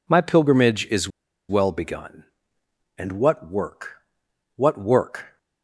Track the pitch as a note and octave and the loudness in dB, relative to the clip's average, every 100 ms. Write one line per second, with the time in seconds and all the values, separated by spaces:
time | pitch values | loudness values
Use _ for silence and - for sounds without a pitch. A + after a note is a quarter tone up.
0 | _ E3+ F3 E3+ C#3+ C3 A#2+ G#2+ - G#2 | _ 2 4 2 4 4 4 0 -4 -4
1 | F2+ _ _ _ - G2+ G2 E2 E2+ D2 | -4 _ _ _ -4 0 0 -2 -8 -10
2 | - - _ _ _ _ _ _ _ - | -12 -20 _ _ _ _ _ _ _ -12
3 | F#2+ F#2+ C#3 D#3+ D#2+ G2+ E2+ _ - - | -10 0 0 0 -8 -8 -8 _ -20 -20
4 | _ _ _ _ _ - C#3 D3+ G2+ B2 | _ _ _ _ _ -2 -2 -2 0 0
5 | - - - _ _ _ | 0 -12 -20 _ _ _